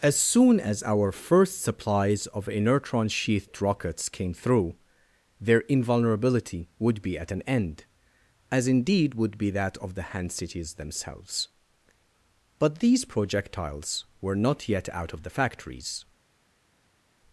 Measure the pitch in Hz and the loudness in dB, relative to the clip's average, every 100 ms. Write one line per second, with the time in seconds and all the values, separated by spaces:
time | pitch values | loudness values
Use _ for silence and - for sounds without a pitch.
0 | 147 143 - 233 254 226 104 104 - 107 | 2 2 4 6 8 6 2 -2 0 2
1 | 98 - - 175 190 - - - - 101 | 2 -2 4 4 4 0 -4 -4 0 2
2 | 98 104 - 104 101 104 107 139 - 120 | 2 0 -2 -8 -4 0 2 2 0 -2
3 | 110 - - 104 - - 98 101 87 - | 0 -2 0 -2 -2 -2 -2 0 -4 -6
4 | - - 92 87 123 123 85 - _ _ | -8 -4 -6 -4 0 2 0 -6 _ _
5 | _ _ _ _ 104 117 - 139 120 120 | _ _ _ _ 2 2 4 0 2 2
6 | 117 107 127 120 - 87 85 _ 113 110 | 2 2 2 0 -2 -10 -10 _ -2 0
7 | 98 80 - 95 - 131 87 78 - _ | -4 -6 -6 -6 -2 -2 -2 -6 -18 _
8 | _ _ _ _ _ 131 127 131 123 196 | _ _ _ _ _ 0 4 2 4 4
9 | 147 113 113 104 101 98 95 - 98 92 | 2 0 -2 0 -2 0 -2 -4 -10 -8
10 | 92 98 90 - 87 90 82 - 76 - | -8 -6 -6 -6 -8 -8 -10 -10 -10 -8
11 | - 58 92 - - _ _ _ _ _ | -10 -14 -10 -8 -8 _ _ _ _ _
12 | _ _ _ _ _ _ 151 151 233 247 | _ _ _ _ _ _ 0 4 4 4
13 | - - 101 101 - - 78 73 - - | 2 -2 0 -2 -2 -8 -6 -8 -8 -10
14 | - _ 95 98 117 147 - 98 - 87 | -10 _ -4 0 0 0 -2 -2 -2 -8
15 | 87 82 87 - 123 - - 64 60 - | -8 -10 -10 -4 -4 -4 -14 -12 -12 -12
16 | - _ _ _ _ _ _ _ _ _ | -16 _ _ _ _ _ _ _ _ _
17 | _ _ _ | _ _ _